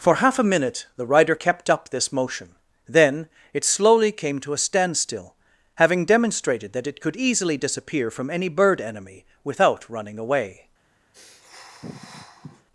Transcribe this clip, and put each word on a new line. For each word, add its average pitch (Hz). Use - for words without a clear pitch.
For 175
half 262
a 254
minute 165
the 123
rider 151
kept -
up 160
this 127
motion, 127
then 151
it -
slowly 214
came 143
to 143
a 143
standstill, 156
having 165
demonstrated 160
that 127
it 143
could 156
easily 202
disappear 127
from 131
any 180
bird 175
enemy 98
without 135
running 107
away. 113